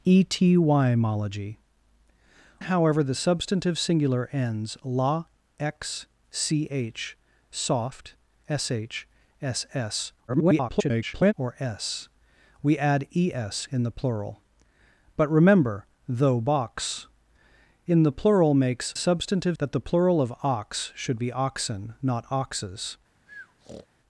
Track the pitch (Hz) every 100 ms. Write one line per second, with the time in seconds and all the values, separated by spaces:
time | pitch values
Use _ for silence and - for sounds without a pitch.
0 | - 185 185 - 180 180 156 147 131 120
1 | 113 104 104 101 101 107 _ _ _ _
2 | _ _ _ _ _ _ 165 185 160 151
3 | 135 131 - 175 - 190 180 160 - 165
4 | 143 123 120 143 120 110 110 - 131 127
5 | 131 160 165 _ _ _ 147 - - -
6 | - _ _ - - 151 151 139 113 -
7 | - - _ _ _ - - 131 120 -
8 | - _ _ _ - 147 - 120 110 -
9 | - _ _ _ 143 - - 139 107 -
10 | - _ - 127 165 156 123 - 180 113
11 | - - 190 214 123 - 131 98 - -
12 | - _ _ _ _ _ 143 151 147 143
13 | 139 175 180 127 104 - - 127 120 -
14 | 131 110 104 104 _ _ _ _ _ _
15 | _ - 147 156 175 202 120 104 - _
16 | - 120 139 123 113 147 113 - - -
17 | - _ _ _ _ _ _ _ - 170
18 | 156 - 214 202 156 139 127 120 - -
19 | - 175 - 190 180 165 139 131 - 175
20 | 180 170 123 120 139 117 101 - - -
21 | - 117 123 120 135 - - 104 110 110
22 | 131 120 - 135 131 - 101 95 - -
23 | _ _ _ - 1077 _ - - - _